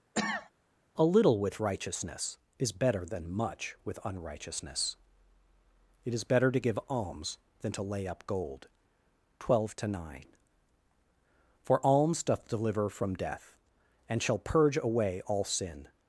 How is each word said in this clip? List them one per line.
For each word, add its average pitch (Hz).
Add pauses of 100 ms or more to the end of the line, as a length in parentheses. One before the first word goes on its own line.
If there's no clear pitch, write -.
(1000)
A 160
little 175
with 101
righteousness - (200)
is 117
better 107
than 82
much 95
with -
unrighteousness. 80 (1080)
It 117
is 107
better 127
to 123
give 120 (100)
alms 90 (240)
than 110
to 107
lay 98
up 85
gold: 82 (680)
twelve 110
to 110
nine 80 (1400)
For 135
alms 147
doth -
deliver 107
from 98
death, - (520)
and 117
shall 110
purge 151
away 110
all 101
sin. 78 (200)